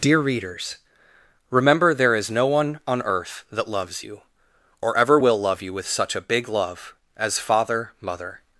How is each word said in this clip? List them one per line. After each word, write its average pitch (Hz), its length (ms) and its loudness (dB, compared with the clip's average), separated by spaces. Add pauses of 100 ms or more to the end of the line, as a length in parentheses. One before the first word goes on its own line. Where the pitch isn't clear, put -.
Dear 151 180 4
readers, 110 580 -6 (720)
remember 151 420 4
there 127 220 4
is 107 160 -4
no 120 160 2
one 147 400 0
on 127 160 -2
earth 95 480 -4
that 107 160 -4
loves 92 360 -6
you, 104 200 -16 (600)
or 113 160 0
ever 127 220 6
will 120 240 4
love 95 220 0
you 95 100 -10
with 95 160 -8
such - 280 -2
a 98 40 -4
big 117 300 -2
love 90 440 -4 (220)
as 107 240 -4
father 113 520 0 (100)
mother. 90 400 -10 (180)